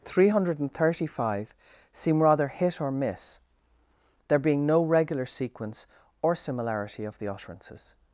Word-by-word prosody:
Three 185 +2 +5
hundred 170 -9 0
thirty 160 -4 0
five 105 -1 -3 0.4
seem 160 -1 +2
rather 155 -2 +5
hit 180 +5 -1
or 140 -2 -2
miss, 135 0 -2 0.9
there 145 - +5
being 145 -1 +1
no 160 +2 +5
regular 160 -4 +2
sequence 115 -4 -4 0.4
or 165 +2 +3
similarity 110 -8 -3
of 105 -1 -9
the 105 - -7
utterances. 100 -1 -11
145 Hz, 140 wpm, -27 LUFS, 115-160 Hz, 0.9 s, Three